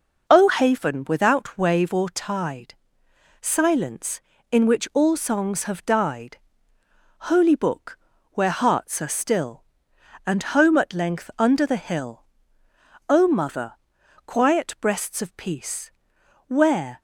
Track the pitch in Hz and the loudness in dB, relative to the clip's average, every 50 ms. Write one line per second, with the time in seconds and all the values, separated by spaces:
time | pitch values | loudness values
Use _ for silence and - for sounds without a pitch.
0 | _ _ _ _ _ _ 302 349 392 392 - - 262 254 254 - - 156 139 135 | _ _ _ _ _ _ 6 8 8 6 4 2 2 2 2 0 -2 -4 -4 -4
1 | 139 - 160 151 202 220 269 277 - - - - 190 175 170 170 180 175 - 185 | -4 -4 -2 2 2 2 2 0 -4 -10 -6 -2 0 2 2 2 0 0 -2 -2
2 | 190 185 _ - - - 202 196 180 151 135 123 120 - - _ _ _ _ _ | -4 -4 _ -10 -8 -6 -6 -6 -6 -6 -8 -10 -16 -20 -20 _ _ _ _ _
3 | _ _ _ _ _ _ _ _ - - - - 311 339 330 262 175 123 113 - | _ _ _ _ _ _ _ _ -8 -4 0 2 2 2 2 0 -2 -4 -8 -10
4 | - - - - _ _ _ _ _ _ - 233 226 220 240 - - - _ 285 | -10 -12 -12 -12 _ _ _ _ _ _ 2 2 4 4 2 0 -2 -2 _ 2
5 | 302 320 320 302 - - 226 202 196 196 202 - - - 196 175 _ - 226 220 | 2 2 2 -2 -2 -4 -4 -2 -2 -4 -4 -6 -6 -6 -8 -8 _ -2 0 0
6 | 202 156 127 120 117 123 - _ _ _ _ _ _ _ _ _ _ _ _ _ | 0 -2 -4 -8 -14 -18 -20 _ _ _ _ _ _ _ _ _ _ _ _ _
7 | _ _ _ _ - - 320 359 349 330 302 - - 156 - - _ - - _ | _ _ _ _ -4 0 2 4 4 4 2 2 0 -4 -4 -4 _ -20 -20 _
8 | _ _ _ _ _ _ _ - 190 185 165 - - 240 175 123 - - - - | _ _ _ _ _ _ _ -2 -2 -2 -2 0 0 2 2 0 -2 -6 -10 -10
9 | 156 139 - - - - 226 185 143 120 113 - _ _ _ _ _ _ _ _ | -8 -8 -8 -8 -2 -2 -2 -2 -2 -6 -10 -18 _ _ _ _ _ _ _ _
10 | _ _ - - _ 190 196 202 - - - 277 311 330 320 294 - _ - 175 | _ _ -20 -10 _ -4 -4 -4 -4 -2 2 4 4 4 4 2 0 _ -4 -6
11 | 175 170 175 170 - - - - 226 240 277 277 294 277 262 185 - - 185 151 | -4 -4 -6 -8 -10 -18 -2 0 2 2 4 2 0 -2 -2 -6 -4 -6 -6 -6
12 | 135 120 113 _ _ _ _ _ _ _ _ _ _ _ _ _ _ _ _ - | -6 -8 -14 _ _ _ _ _ _ _ _ _ _ _ _ _ _ _ _ -20
13 | _ - 277 330 370 359 302 185 151 135 - 135 120 113 - _ _ _ _ _ | _ 2 4 4 4 4 2 0 -2 -4 -4 -8 -8 -8 -12 _ _ _ _ _
14 | _ _ _ _ _ - - 240 247 269 330 339 - - - _ - 214 202 196 | _ _ _ _ _ -6 0 2 2 4 2 0 -2 -6 -12 _ -2 -2 -2 -2
15 | - - - - 202 180 _ - - 208 160 131 - - - - - - _ _ | -8 -10 -8 -10 -10 -10 _ -10 -8 -8 -8 -8 -8 -12 -12 -12 -12 -16 _ _
16 | _ _ _ _ _ _ _ _ _ _ 247 277 311 320 285 185 139 127 123 - | _ _ _ _ _ _ _ _ _ _ 2 2 2 2 2 -2 -4 -8 -12 -14